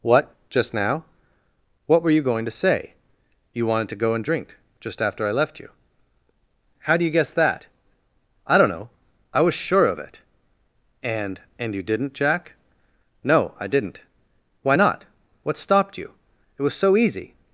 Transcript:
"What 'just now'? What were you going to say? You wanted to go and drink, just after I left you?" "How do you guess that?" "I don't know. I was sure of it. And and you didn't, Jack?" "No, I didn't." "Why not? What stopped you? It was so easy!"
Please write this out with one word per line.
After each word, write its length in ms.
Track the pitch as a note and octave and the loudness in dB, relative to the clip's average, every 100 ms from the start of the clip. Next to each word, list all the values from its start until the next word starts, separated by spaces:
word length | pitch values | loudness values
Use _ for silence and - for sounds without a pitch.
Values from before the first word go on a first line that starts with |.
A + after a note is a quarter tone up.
"What 340 | A#2 B2+ - _ _ | 6 4 4 _ _
'just 240 | B2+ A2+ | -2 -2
now'? 320 | A2 G2+ D3+ - _ _ _ _ _ _ _ | -2 -2 -4 -8 _ _ _ _ _ _ _
What 160 | - E3 | 0 2
were 100 | E3 | 4
you 120 | D#3 | 2
going 220 | C3 A2+ | 2 -2
to 60 | A2+ | -4
say? 440 | - F#3+ A2 - _ _ _ _ _ _ | -2 0 0 -4 _ _ _ _ _ _
You 140 | A#2 A2+ | -4 0
wanted 200 | A2+ G#2+ | 0 -2
to 60 | |
go 200 | G#2 A2+ | -2 -2
and 80 | A2+ | -2
drink, 340 | A2 D#3+ - - _ _ | -4 -6 -6 -20 _ _
just 220 | A2+ - | -14 -4
after 260 | G#2+ - G#2+ | -4 -2 -2
I 40 | |
left 280 | A#2 D3+ - | -2 -2 -6
you?" 100 | - _ _ _ _ _ _ _ _ _ _ _ | -20 _ _ _ _ _ _ _ _ _ _ _
"How 120 | - E3+ | -2 0
do 80 | |
you 60 | E3+ | 2
guess 200 | D#3+ D3 | 0 -2
that?" 340 | - D3+ - - _ _ _ _ _ _ _ - | 0 0 -2 -14 _ _ _ _ _ _ _ 0
"I 100 | E3+ | 2
don't 160 | C3 | 2
know. 160 | E2+ A2 _ _ _ _ | 0 -12 _ _ _ _
I 100 | C3+ | 0
was 120 | E3 | 0
sure 320 | - - F#3+ | 0 -2 2
of 140 | C3 D#2+ | 2 0
it. 220 | C#2+ - _ _ _ _ _ _ _ _ | -12 -20 _ _ _ _ _ _ _ _
And 360 | B2 A2 G2+ F#2+ _ - | -6 -6 -6 -10 _ -10
and 160 | A#2 | -8
you 80 | G2 | -6
didn't, 320 | F#2 A2 C#3 | -4 -4 -4
Jack?" 400 | - C#3+ F3 - _ _ _ _ _ _ _ | -2 -2 -2 -6 _ _ _ _ _ _ _
"No, 300 | B2+ D3+ F2 - | 0 2 0 -6
I 80 | G2+ | -2
didn't." 340 | C3+ G#2 - _ _ _ _ _ _ | -2 -2 -14 _ _ _ _ _ _
"Why 120 | C3+ | 0
not? 300 | C#3+ G3 E2 - _ _ _ | 4 4 0 -14 _ _ _
What 140 | D3+ D3 | -8 -8
stopped 400 | - G3 G3 - | 2 2 2 -8
you? 160 | E2 _ _ _ _ - | -14 _ _ _ _ -4
It 60 | |
was 120 | C#3+ | -4
so 220 | - G3 G3+ | 0 2 4
easy!" 400 | A#3 F#2+ - _ _ | 2 -2 -12 _ _